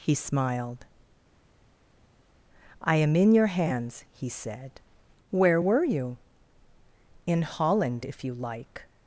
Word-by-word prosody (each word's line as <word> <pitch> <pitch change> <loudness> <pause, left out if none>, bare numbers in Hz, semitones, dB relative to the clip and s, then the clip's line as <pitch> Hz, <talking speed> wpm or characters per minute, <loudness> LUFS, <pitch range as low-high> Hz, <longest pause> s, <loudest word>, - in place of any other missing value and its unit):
He 150 - +1
smiled. 125 -3 -3 2.0
"I 160 -1 +3
am 155 0 +3
in 200 +6 +7
your 220 -1 +6
hands," 130 - -3
he 130 - -8
said. 120 +3 -11 0.5
"Where 180 -3 +5
were 215 - +3
you?" 125 - -3 1.1
"In 170 -1 +1
Holland, 155 - 0
if 135 +1 -11
you 130 -1 -5
like. 120 -2 -11
145 Hz, 110 wpm, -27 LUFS, 125-175 Hz, 2.0 s, in